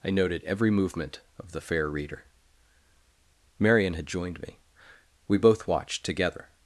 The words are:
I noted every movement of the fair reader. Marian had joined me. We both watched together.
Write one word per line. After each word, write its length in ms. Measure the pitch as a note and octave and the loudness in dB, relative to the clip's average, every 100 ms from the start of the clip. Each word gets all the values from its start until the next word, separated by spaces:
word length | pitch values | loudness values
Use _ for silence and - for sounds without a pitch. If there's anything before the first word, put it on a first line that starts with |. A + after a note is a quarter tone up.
I 60 | F#2+ | 0
noted 340 | F#2+ F#2 E2+ | 0 0 -2
every 280 | - G2+ A2+ | -4 0 2
movement 500 | G2+ F#2 E2 C#2+ - _ - | 4 0 -2 -8 -12 _ -18
of 120 | - | -10
the 100 | D#2 | -10
fair 280 | - E2 D2+ | -2 -2 -2
reader. 360 | D2 D2 - - _ _ _ _ _ _ _ _ _ _ _ _ _ | -4 -8 -12 -18 _ _ _ _ _ _ _ _ _ _ _ _ _
Marian 360 | G#2+ A2+ F#2+ | 4 4 2
had 120 | D#2+ D#2 | -4 -6
joined 340 | F2+ F2+ D#2+ | -6 -6 -10
me. 180 | - - _ _ - - _ _ - | -14 -18 _ _ -20 -20 _ _ 0
We 100 | G2+ | 6
both 300 | A2 - - | 6 4 0
watched 360 | E2 - - | -2 -2 -8
together. 480 | - E2 F2+ - - _ | -6 -2 -2 -4 -18 _